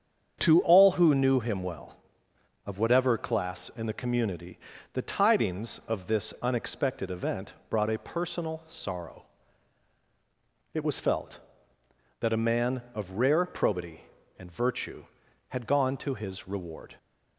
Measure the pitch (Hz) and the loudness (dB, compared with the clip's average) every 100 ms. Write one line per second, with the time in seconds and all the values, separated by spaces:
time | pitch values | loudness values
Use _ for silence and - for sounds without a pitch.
0 | _ _ _ _ - 165 170 180 196 156 | _ _ _ _ 4 4 8 8 8 6
1 | 170 139 135 135 110 98 92 78 62 - | 4 6 4 2 0 -2 -2 -6 -12 -20
2 | _ _ _ _ _ _ - 95 113 123 | _ _ _ _ _ _ -10 -2 4 4
3 | 127 113 - 110 90 92 - - 113 - | 4 0 0 0 0 -6 -10 -6 -6 -4
4 | 123 120 110 87 87 98 - - - - | -2 0 0 -2 -10 -14 -20 -20 -8 -8
5 | - - 208 214 104 92 113 - - 107 | -6 2 4 4 2 -2 -6 -10 -4 -4
6 | 90 107 - - 123 123 - - 135 - | 0 0 0 -4 -2 -2 -4 -2 -4 -2
7 | 90 90 139 107 95 - _ 110 107 110 | -6 -4 -4 -4 -8 -16 _ 0 0 -2
8 | - 170 175 - 165 160 - - - 90 | -4 -6 -4 -4 -6 -8 -12 -10 -6 -6
9 | 82 - - _ _ _ _ _ _ _ | -8 -14 -20 _ _ _ _ _ _ _
10 | _ _ _ _ _ _ _ 160 147 - | _ _ _ _ _ _ _ -4 -2 0
11 | 139 82 82 - - _ _ _ _ _ | 0 0 -4 -18 -20 _ _ _ _ _
12 | _ _ 113 110 113 117 123 127 - 107 | _ _ 0 2 2 2 0 -2 -6 -8
13 | 92 92 127 156 185 - 120 90 85 78 | -6 0 2 2 0 0 0 0 -6 -14
14 | - _ _ - 92 - 123 - - 71 | -20 _ _ -16 -14 -2 -2 -2 -10 -12
15 | - _ _ _ _ 127 117 143 131 135 | -16 _ _ _ _ -8 0 2 2 -2
16 | 143 113 101 95 - 98 85 78 - - | -4 -4 -6 -8 -6 -6 -4 -10 -12 -20
17 | _ _ _ | _ _ _